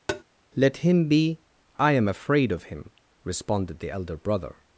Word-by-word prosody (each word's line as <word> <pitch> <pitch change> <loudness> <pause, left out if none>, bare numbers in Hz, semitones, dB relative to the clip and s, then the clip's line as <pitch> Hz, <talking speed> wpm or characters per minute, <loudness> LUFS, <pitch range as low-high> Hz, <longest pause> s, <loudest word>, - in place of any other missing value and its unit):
"Let 135 0 +3
him 175 -1 +4
be 160 +2 +3 0.4
I 150 0 +5
am 115 -7 +3
afraid 140 +5 +1
of 90 - -4
him," - - -14 0.3
responded 100 -3 -4
the - - -8
elder 90 -4 -8
brother. 105 +4 -4
130 Hz, 150 wpm, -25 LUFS, 100-150 Hz, 0.4 s, I